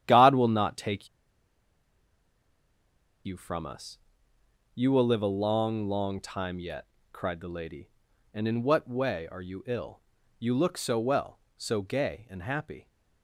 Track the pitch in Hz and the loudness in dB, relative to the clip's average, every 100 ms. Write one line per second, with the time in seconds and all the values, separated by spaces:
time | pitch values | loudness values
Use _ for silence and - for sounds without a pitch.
0 | - 120 131 135 120 107 98 - - 101 | 8 10 10 8 4 4 0 -2 -6 -6
1 | - _ _ _ _ _ _ _ _ _ | -8 _ _ _ _ _ _ _ _ _
2 | _ _ _ _ _ _ _ _ _ _ | _ _ _ _ _ _ _ _ _ _
3 | _ _ 98 90 - 87 76 53 - - | _ _ -12 -12 -6 -6 -6 -12 -16 -20
4 | _ _ _ _ _ _ _ - 131 135 | _ _ _ _ _ _ _ -2 2 4
5 | 120 113 101 98 104 110 110 110 104 101 | 4 2 0 0 0 2 0 -2 -2 -2
6 | 98 98 - 98 92 90 87 71 - _ | -2 -4 -8 -6 -6 -6 -8 -10 -14 _
7 | _ - 95 85 90 85 80 78 - _ | _ -8 -6 -6 -8 -8 -10 -12 -16 _
8 | _ _ _ 107 110 117 123 147 - 123 | _ _ _ -4 -2 0 2 0 0 -2
9 | 131 90 - 92 92 95 123 120 76 - | -2 -2 -8 -12 -10 -10 -6 -6 -6 -14
10 | _ _ _ _ 117 123 175 - - 117 | _ _ _ _ 0 2 0 -2 -2 0
11 | 120 139 - - _ _ - 107 98 131 | 2 0 -2 -16 _ _ -4 -4 -2 -4
12 | 127 78 - 95 90 143 - - _ _ | -4 -6 -14 -12 -6 -6 -8 -16 _ _
13 | _ _ | _ _